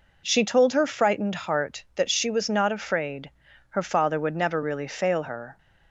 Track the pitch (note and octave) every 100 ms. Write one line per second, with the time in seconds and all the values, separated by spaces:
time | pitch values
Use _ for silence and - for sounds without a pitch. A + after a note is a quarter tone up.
0 | _ _ - A#3+ G#3 B3+ B3+ C4 D4+ -
1 | G#3+ - G3+ F3+ - D3+ D3 - - -
2 | - - A#3 A3 G#3+ G#3 G3+ G#3+ - F3
3 | D3 C#3 C3+ _ _ - _ G3+ F3+ F3
4 | D#3 D#3 D#3 D#3+ F3 D#3+ D3+ C#3+ C#3+ -
5 | F#3 E3+ D3 A#2 A#2+ - _ _ _